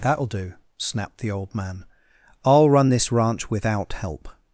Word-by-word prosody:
"That'll 145 +1 0
do," 95 -6 -8 0.2
snapped - - -5
the 110 - -5
old 100 -1 -7
man. 95 -3 -8 0.6
"I'll 145 +3 +7
run 140 -1 +6
this 125 -2 +2
ranch 115 -1 0
without 105 -3 -3
help." - - -10
110 Hz, 160 wpm, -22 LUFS, 100-130 Hz, 0.6 s, I'll